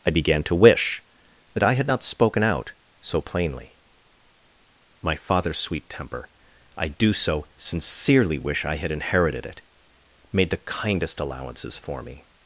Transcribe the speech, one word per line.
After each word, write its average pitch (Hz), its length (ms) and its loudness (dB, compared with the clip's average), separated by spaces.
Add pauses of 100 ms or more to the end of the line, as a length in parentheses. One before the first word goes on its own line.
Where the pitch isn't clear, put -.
I 95 40 4
began 78 340 2
to - 120 0
wish - 480 6 (500)
that 101 100 0
I 107 100 4
had 135 140 0
not 135 160 -2
spoken 110 400 2
out 90 300 -2 (260)
so - 220 -2
plainly. 80 540 -6 (1300)
My 80 140 0
father's 85 420 -2
sweet - 320 -6
temper - 380 -10 (500)
I 82 100 -2
do 104 260 2
so 78 320 0 (120)
sincerely 87 800 2
wish 69 280 -4
I 76 100 -2
had 76 160 -4
inherited 78 540 0
it! - 160 -14 (720)
made 92 180 2
the 82 80 -2
kindest 92 600 -4
allowances 65 580 -6
for 67 240 -8
me. 64 240 -16 (200)